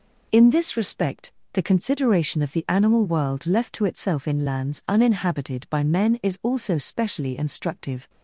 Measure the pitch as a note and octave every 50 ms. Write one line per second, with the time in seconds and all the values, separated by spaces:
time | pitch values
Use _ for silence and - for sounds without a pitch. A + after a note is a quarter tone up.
0 | _ _ _ _ _ _ - A3+ A#3 A#3+ A#3 E4 E4 - - A#3 G3+ - - -
1 | F3 C#3 A#2 _ - - _ - - _ - E3 D#3 - F#3+ F3+ - - C#4 -
2 | C#4 A#3+ G#3 F3 D#3 - - D#3 D3 C#3+ - E3 - - F3 G3 G#3 A3 A3+ A#3
3 | G#3+ E3 E3 D#3+ C#3+ C3+ C3+ C#3 - E3+ F#3 A3+ A#3+ - - - G#3+ F#3 - -
4 | - G3 E3 C#3+ - D#3 D3 D3 D3 C#3 C3+ C3+ C3 C#3 D3 - _ - G3+ G#3+
5 | A#3+ A#3+ G#3+ F#3 - F3+ E3 D3 C3+ - C3 B2+ - _ - D3 D3 D3 E3 F3+
6 | G#3 A3+ A#3 A#3+ - G3 F3+ - - A#3+ C4 B3 - - F3 D3+ - - - -
7 | A3+ G#3+ - - C#3 C3 B2+ C#3 D3 D3 - - - F3 E3 _ - C#3+ C3 B2+
8 | - _ _ _